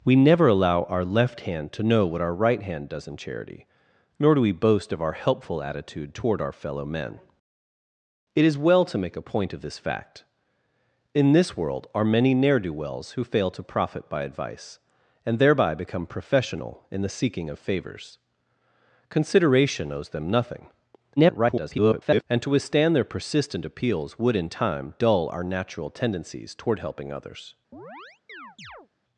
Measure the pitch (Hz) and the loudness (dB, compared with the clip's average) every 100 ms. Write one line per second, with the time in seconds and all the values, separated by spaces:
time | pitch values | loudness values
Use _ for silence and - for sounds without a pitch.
0 | - 131 139 170 151 95 92 87 - 92 | 6 6 8 8 6 6 4 2 0 -4
1 | 90 107 123 - - 82 73 - 110 113 | 0 2 0 -2 -8 -6 -8 -4 2 2
2 | 90 85 85 87 113 120 98 78 71 76 | 2 0 -4 0 0 0 -6 -8 -8 -12
3 | 73 71 - 60 50 50 _ _ _ _ | -12 -14 -12 -10 -12 -16 _ _ _ _
4 | _ _ 147 147 110 87 110 104 - 87 | _ _ 4 6 4 4 4 4 0 -4
5 | 80 - - 131 - 80 71 71 - 85 | -4 -2 -2 -2 -4 -6 -6 -8 -10 -12
6 | 73 - 120 92 73 - 76 69 71 80 | -12 -6 -2 -2 -4 -6 -8 -8 -6 -6
7 | 60 - _ _ _ _ _ _ _ _ | -8 -12 _ _ _ _ _ _ _ _
8 | _ _ _ - 156 143 156 180 175 107 | _ _ _ 2 2 2 2 4 2 -2
9 | 87 - - 117 92 73 73 - 80 55 | -4 -8 -4 -4 -2 -6 -10 -8 -6 -6
10 | - - _ _ _ _ _ _ _ _ | -8 -20 _ _ _ _ _ _ _ _
11 | _ 147 139 156 180 - 78 67 - 104 | _ 2 6 6 4 -2 -4 -6 -6 -2
12 | 110 113 131 127 139 135 90 76 73 65 | 2 4 4 4 4 2 0 -6 -8 -8
13 | - - 117 113 92 - - 107 92 - | -10 -8 -2 0 0 -4 -6 -2 -2 -6
14 | - 78 71 67 64 55 - - _ _ | -8 -6 -6 -8 -10 -10 -20 -20 _ _
15 | _ _ 117 117 135 143 92 78 90 92 | _ _ -6 4 4 4 2 0 -6 -8
16 | 85 - - 135 120 82 58 - _ 98 | -6 -10 0 0 0 -8 -10 -14 _ -6
17 | 98 - 131 - 80 73 - 95 - - | -6 -4 -4 -4 -8 -8 -4 -4 -6 -16
18 | - _ _ _ _ _ _ _ _ _ | -20 _ _ _ _ _ _ _ _ _
19 | _ 160 151 196 165 127 139 - 76 71 | _ -2 2 4 6 4 4 -2 -6 -8
20 | 73 78 80 117 120 - - _ _ _ | -8 -8 0 0 0 -12 -18 _ _ _
21 | _ - 165 - 117 120 - - 107 110 | _ 4 4 4 0 0 -4 2 2 2
22 | - 104 _ 120 139 139 - 151 160 156 | 0 0 _ -2 2 0 2 0 2 2
23 | 107 95 - 151 - 92 78 - 123 90 | 0 -6 -2 -2 -2 -6 -10 -4 -2 -2
24 | 71 - 117 107 82 - 113 73 67 - | -6 -2 0 0 -2 -2 -2 -2 -8 0
25 | 117 98 80 85 90 92 92 - 73 - | 2 2 0 -6 -4 -6 -6 -10 -10 -4
26 | 120 90 78 64 55 - - 101 82 69 | -4 -4 -8 -14 -16 -8 -4 -4 -6 -10
27 | 69 69 - - - _ _ 294 466 - | -10 -10 -12 -18 -20 _ _ -20 -18 -18
28 | - _ 1077 - 1017 740 - 679 285 _ | -20 _ _ -20 -20 -20 -20 -20 -20 _
29 | _ | _